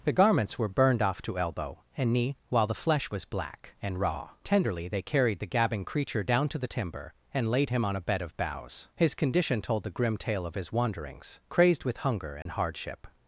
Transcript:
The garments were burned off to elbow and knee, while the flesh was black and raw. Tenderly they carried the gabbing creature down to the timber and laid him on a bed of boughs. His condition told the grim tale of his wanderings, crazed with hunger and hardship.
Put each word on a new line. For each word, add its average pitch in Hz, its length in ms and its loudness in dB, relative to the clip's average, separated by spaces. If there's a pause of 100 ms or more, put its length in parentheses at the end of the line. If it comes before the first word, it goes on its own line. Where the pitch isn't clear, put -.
The 143 100 2
garments 170 440 4
were 113 100 0
burned 123 360 4
off 98 180 0
to 92 160 -4
elbow 82 460 -4 (120)
and 123 160 2
knee, 123 240 0 (140)
while 113 160 4
the 104 80 -4
flesh - 380 0
was 101 120 -4
black - 600 -6
and 95 160 -4
raw. 87 300 -2 (140)
Tenderly 104 440 2
they 95 160 -2
carried 123 340 2
the 95 140 -6
gabbing 113 340 2
creature 135 380 -2
down 123 260 2
to - 80 -6
the 123 100 -4
timber 87 500 -6 (200)
and 117 160 0
laid 135 200 2
him 120 140 2
on 98 120 2
a 92 100 -4
bed 92 160 0
of 80 140 -8
boughs. 95 580 -6
His 165 200 2
condition 131 460 0
told 110 220 -2
the 92 140 -8
grim 113 200 0
tale 98 300 -2
of - 80 -6
his 92 160 -6
wanderings, 85 800 -4
crazed 175 340 4
with - 220 -4
hunger 87 320 -2
and 80 160 -10
hardship. - 560 -4 (180)